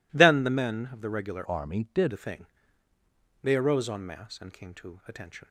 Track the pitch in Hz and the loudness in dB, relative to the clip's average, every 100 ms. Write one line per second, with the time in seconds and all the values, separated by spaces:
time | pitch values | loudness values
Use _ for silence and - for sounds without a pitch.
0 | _ 147 170 147 127 131 123 110 127 120 | _ 8 8 8 2 0 0 -4 -8 -8
1 | 107 107 98 90 - 85 76 95 113 - | -4 -4 -4 -8 -4 -4 -2 -4 -2 0
2 | 175 101 - 87 - _ _ _ _ _ | 0 -2 -10 -12 -16 _ _ _ _ _
3 | _ _ _ _ 135 135 139 143 117 101 | _ _ _ _ 0 2 4 2 0 -6
4 | 92 80 107 - 92 - 92 87 92 87 | -8 -12 -14 -14 -16 -14 -16 -14 -16 -16
5 | - - 92 - - | -16 -14 -16 -16 -20